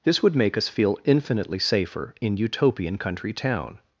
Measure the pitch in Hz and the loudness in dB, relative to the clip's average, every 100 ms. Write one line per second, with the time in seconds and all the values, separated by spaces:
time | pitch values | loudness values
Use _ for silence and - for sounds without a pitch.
0 | - 170 208 147 104 110 - - 101 101 | 2 4 4 4 2 2 -4 0 0 2
1 | - 147 143 113 - 95 - 107 90 - | 4 4 2 -2 -2 -4 0 0 -2 -6
2 | - - 110 101 110 - 139 - 85 98 | -12 -4 -2 0 -2 2 0 2 -6 -4
3 | 95 90 104 113 131 110 64 104 _ _ | -6 -6 -8 -6 -4 -4 -6 -14 _ _